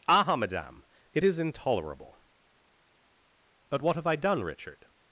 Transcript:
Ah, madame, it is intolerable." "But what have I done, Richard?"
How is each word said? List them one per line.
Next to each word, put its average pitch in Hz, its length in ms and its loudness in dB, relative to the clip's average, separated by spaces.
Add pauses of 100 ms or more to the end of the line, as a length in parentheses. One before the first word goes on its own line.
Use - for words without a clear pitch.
Ah, 180 280 6
madame, 87 500 -4 (280)
it 156 100 2
is 185 160 4
intolerable." 104 760 -4 (1500)
"But 139 120 -4
what 160 140 0
have 165 100 -6
I 160 100 2
done, 160 280 -2
Richard?" 76 420 -12 (260)